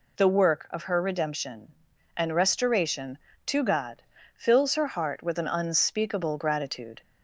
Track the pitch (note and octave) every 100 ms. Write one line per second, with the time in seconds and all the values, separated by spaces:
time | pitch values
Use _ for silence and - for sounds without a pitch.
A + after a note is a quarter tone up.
0 | _ - F#3+ G3 F#3 D3+ - E3 - F3
1 | F#3+ F3+ D#3 D3 C3+ A2 G#2 - _ _
2 | _ - E3 D#3+ F#3+ - B3 A3+ D#3+ -
3 | C3+ C3+ _ _ - C#4+ A#3 D#3 B2 A#2+
4 | _ - - _ - B3 C#4 - C#4+ F#3+
5 | D#3 - E3+ E3 E3 E3+ E3+ E3 - G#3+
6 | G#3+ G3 E3 D3+ D#3 D3+ C#3+ - A2+ A#2
7 | _ _